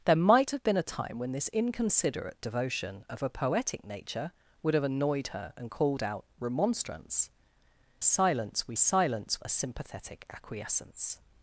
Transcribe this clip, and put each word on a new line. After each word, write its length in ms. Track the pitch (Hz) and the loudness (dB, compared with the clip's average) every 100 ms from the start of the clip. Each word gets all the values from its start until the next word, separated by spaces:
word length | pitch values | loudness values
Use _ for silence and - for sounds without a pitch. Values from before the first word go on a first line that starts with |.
There 100 | - | 6
might 340 | 160 185 247 277 | 6 8 6 6
have 120 | 277 | 0
been 140 | - 190 | 2 2
a 60 | |
time 360 | - - - 220 | 0 -6 -6 -6
when 120 | 127 | -4
this 180 | 131 - | -4 -2
inconsiderate 920 | 220 240 240 226 - 151 95 90 - | 0 0 0 0 2 0 -2 -8 -8
devotion 640 | 117 120 127 - 92 98 - | -4 -2 -2 -2 -6 -10 -12
of 120 | 120 | -4
a 80 | 131 | -4
poetic 560 | - 131 185 262 - | 0 0 2 0 -6
nature 460 | 202 202 - 113 160 _ _ _ | -8 -10 -6 -6 -6 _ _ _
would 120 | 160 | 2
have 100 | 151 | 2
annoyed 440 | 139 135 143 143 131 | 2 2 2 0 -4
her 240 | 95 87 - | -8 -8 -10
and 120 | 117 | -12
called 340 | - 143 139 | 0 0 2
out 220 | 104 101 _ _ | -4 -4 _ _
remonstrance. 920 | 120 127 208 233 - 80 - - - _ _ _ _ _ _ _ | -4 0 0 0 -4 -8 -6 -4 -4 _ _ _ _ _ _ _
Silence 640 | - - 190 131 104 - - | 0 4 4 4 0 -4 -4
we 80 | 113 | 0
silence 680 | - 190 165 113 104 - | 4 4 4 0 -4 -6
a 60 | - | -4
sympathetic 760 | - 127 120 - 95 - 82 - | -4 -4 -6 -8 -10 -12 -16 -14
acquiescence. 880 | - - 107 104 - - - - - _ _ | -16 -10 -8 -4 -6 -6 -10 -10 -10 _ _